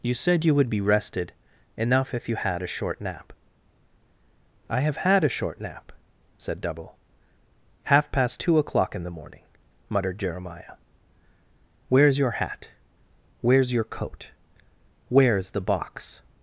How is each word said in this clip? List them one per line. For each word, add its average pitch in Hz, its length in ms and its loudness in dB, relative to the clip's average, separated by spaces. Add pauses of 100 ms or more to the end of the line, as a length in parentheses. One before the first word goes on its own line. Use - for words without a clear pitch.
You 123 120 -2
said 165 320 0
you 151 100 4
would 139 140 4
be 107 120 0
rested 98 520 0 (440)
enough 127 360 0
if 123 140 -4
you 117 80 -2
had 90 260 -2
a 90 60 -4
short - 340 -4
nap.' 92 320 -8 (1400)
'I 123 120 -2
have 147 160 -2
had 190 260 2
a 143 60 2
short - 320 -4
nap,' 87 300 -12 (460)
said - 240 -8
Double. 80 380 -8 (840)
'Half - 280 2
past 127 300 0
two 165 180 2
o'clock 120 380 0
in 90 80 -6
the 87 80 -6
morning,' - 340 -14 (440)
muttered 98 300 -2
Jeremiah. 87 580 -8 (1080)
'Where's 135 320 4
your 131 120 2
hat? - 400 -8 (720)
Where's 127 320 4
your 117 100 2
coat? - 500 -8 (760)
Where's 120 440 4
the 101 100 -2
box? - 600 -4 (220)